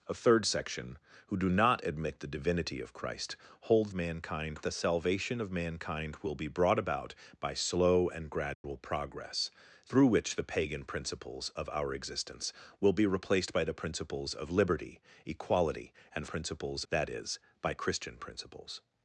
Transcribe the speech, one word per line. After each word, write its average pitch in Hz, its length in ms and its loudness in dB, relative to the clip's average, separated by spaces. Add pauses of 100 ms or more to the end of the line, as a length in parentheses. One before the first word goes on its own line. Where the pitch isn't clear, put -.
A 90 60 -2
third 113 320 6
section, 67 520 -4 (300)
who 101 100 0
do 92 100 4
not 110 380 4
admit 78 360 -4
the 76 60 -8
divinity 73 540 0
of 58 120 -12
Christ, - 420 -8 (260)
hold 110 320 6
mankind 82 680 -4
the 87 100 -2
salvation 90 680 0
of 101 100 -4
mankind 82 720 -4
will 76 140 -4
be 76 120 -6
brought 90 300 4
about 73 360 -4 (260)
by 71 140 -4
slow 90 560 4
and 78 200 -8
gradual 71 460 -6
progress, 71 760 -6 (360)
through 135 220 8
which 95 280 4
the - 80 -2
pagan 73 400 -2
principles 67 680 -8
of 78 200 -6
our 71 240 -2
existence - 580 -8 (300)
will 98 100 8
be 101 140 4
replaced 92 480 2
by 85 100 4
the 80 100 -2
principles 76 600 -6
of 73 180 -6
liberty, 90 480 2 (240)
equality, 78 680 0 (200)
and 76 140 -4
principles 73 640 -6
that 73 200 0
is, 57 300 -8 (200)
by 78 140 -2
Christian - 420 -4
principles. - 680 -14 (220)